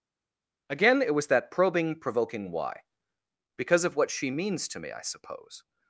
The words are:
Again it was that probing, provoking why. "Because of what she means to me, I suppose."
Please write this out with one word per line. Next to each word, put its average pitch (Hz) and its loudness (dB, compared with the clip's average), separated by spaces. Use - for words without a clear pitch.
Again 202 4
it 147 0
was 147 0
that 123 4
probing, 165 2
provoking 113 -2
why. 78 -6
"Because 170 2
of 147 -2
what 143 2
she 135 -4
means 165 -4
to - -10
me, 76 -10
I 55 -12
suppose." - -14